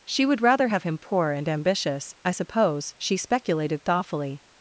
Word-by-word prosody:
"She 270 - +2
would 280 -3 +2
rather 255 +2 +5
have 195 -5 -1
him 160 -2 -3
poor 170 -3 0
and 145 +3 -4
ambitious, 150 -3 -1
I 180 - +2
suppose," 180 -4 0
she 195 - 0
speculated 160 - -1
thoughtfully. 155 -6 -2
175 Hz, 170 wpm, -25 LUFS, 150-210 Hz, -, rather